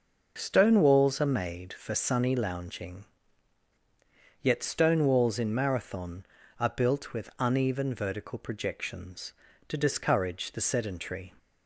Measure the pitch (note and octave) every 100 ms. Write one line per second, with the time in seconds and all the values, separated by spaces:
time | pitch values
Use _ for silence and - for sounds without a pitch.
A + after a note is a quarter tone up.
0 | _ _ _ - - F#3 A3 A3 D3 C#3
1 | C#3 C3+ C#3+ B2 F2+ F2 F2+ - - G#2
2 | - B2+ B2 B2+ G2+ F2+ F2+ - F#2 F2+
3 | G2 _ _ _ _ _ _ _ _ _
4 | _ _ _ _ B2+ A#2+ - - D#3+ E3
5 | C#3+ B2+ A#2+ A2 A2 A2+ C#3 B2+ - F#2+
6 | F2 F2+ - _ - - A#2+ - B2 C#3
7 | - A#2 - - B2 C3 C3 B2+ C3+ A#2
8 | G2 G2 - A#2 - G#2+ G2 E2+ - F#2
9 | F2+ F2+ - _ _ _ _ D3 C#3+ -
10 | - A#2+ F#2 F2+ - - - B2 G#2+ F2
11 | - E2+ F2+ - _ _